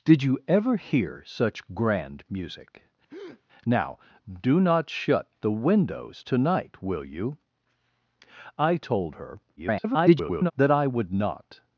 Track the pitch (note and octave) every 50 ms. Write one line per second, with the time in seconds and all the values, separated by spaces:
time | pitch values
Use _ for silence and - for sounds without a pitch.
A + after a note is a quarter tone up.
0 | _ - D#3+ C#3 C3 C3+ B2+ C3+ _ - E3 G#3 G#3+ C4 B3 F#3 - - - C#3
1 | F#2+ C#2+ - C#2 - - - - B2 G#2+ - - - - F#2 F2+ A#2 A2+ G#2 F2+
2 | D2 C#2 C#2+ C#2+ - _ G2+ F#2+ F2 D#2 - - - _ - - _ _ _ _
3 | _ _ C#4+ F#4 G#4+ E4+ B3+ _ _ _ _ - _ A#2 B2 A2 D#2+ C2 - _
4 | - - _ _ _ G2+ F#2+ F2+ - B2 C#3+ F3+ F#3+ F3+ E3 E3 D#3+ - - -
5 | - - C3+ F#2 - _ _ _ - G#2+ G#2+ A2 A#2 D#3 G#3 A3 D3+ - D2 B1
6 | A#1+ A1+ - - - - C3+ B2 C3 D#3+ F#3 - - - - - - F#2+ F#2 D#2
7 | C#2 C#2 C#2+ D#2+ G2+ B2+ D3+ _ _ _ _ _ _ _ _ _ _ _ _ _
8 | _ _ _ _ - _ - - - - _ - D3 D#3+ F3+ - - - C3 G2+
9 | F2+ D#2+ C#2 - C#2+ B1+ C#2 - _ _ _ - D#2+ F#2+ G#2+ F#2+ - - C3 D3+
10 | E3+ F3 E3+ C#3 E2 C#2+ F2 D#2 F3+ E3+ _ B2 C#3 C#3+ D3 D3 C#3+ C#3 B2 A#2
11 | A2 E2+ F#2+ G2 G#2 G2 C#2 - - _ - - _ _ _